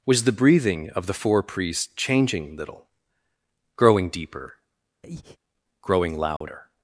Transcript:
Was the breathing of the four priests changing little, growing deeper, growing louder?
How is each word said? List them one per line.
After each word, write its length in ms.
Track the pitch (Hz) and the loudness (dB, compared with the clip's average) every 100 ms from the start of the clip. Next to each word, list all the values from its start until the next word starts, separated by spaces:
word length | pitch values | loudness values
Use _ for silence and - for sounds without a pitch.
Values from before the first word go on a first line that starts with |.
Was 200 | - 127 | 2 2
the 80 | 117 | 2
breathing 580 | 104 135 170 117 82 78 | 4 4 6 2 -4 -6
of 100 | - | -8
the 80 | 90 | -6
four 300 | 98 110 104 | -4 0 0
priests 440 | - - 90 85 - | 0 -6 -6 -6 -8
changing 600 | - - 131 131 92 76 | -8 0 2 2 -2 -8
little, 320 | 78 76 - _ _ _ _ _ _ _ _ _ | -12 -14 -16 _ _ _ _ _ _ _ _ _
growing 340 | - 117 104 90 | 4 6 6 0
deeper, 460 | 85 80 67 65 - _ _ _ _ - 165 - - _ _ _ _ | -8 -12 -14 -16 -20 _ _ _ _ -18 -18 -18 -20 _ _ _ _
growing 380 | - 92 87 78 | 0 0 0 -2
louder? 520 | 78 76 78 - - _ | -4 -6 -10 -16 -20 _